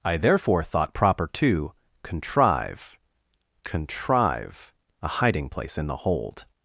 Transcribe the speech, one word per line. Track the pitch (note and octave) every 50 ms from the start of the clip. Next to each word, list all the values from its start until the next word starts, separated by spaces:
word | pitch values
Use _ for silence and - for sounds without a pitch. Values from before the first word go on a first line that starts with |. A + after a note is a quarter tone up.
| _
I | F2+ E2+
therefore | D#2+ - C3 F#3+ F#3+ - - F#2+ E2+ D#2+
thought | - - E2 D#2 -
proper | _ - G#2 G2 F2+ - E2+
to | D#2 - - D#3 C3+ G2 D#2 D2 C#2+ - _ _ _ _ _
contrive | - - F2+ D#2 - - - C#3 C3+ G#2+ D#2+ B1+ G1+ G1+ - - - - - _ _ _ _ _ _ _ _ _ _ _ _ _ _
contrive | - - E2 D#2 - - - - - - B2+ A2+ F2 B1 A#1 G#1 G1+ - - - - _ _ _ _ _ _
a | -
hiding | D#2 - - B2 A#2+ - D#2 C#2+
place | C2 - - A#1+ - -
in | - D#2
the | D2 C2+ - -
hold. | F#2 F2 C2+ G#1+ G1+ - - - _ _ _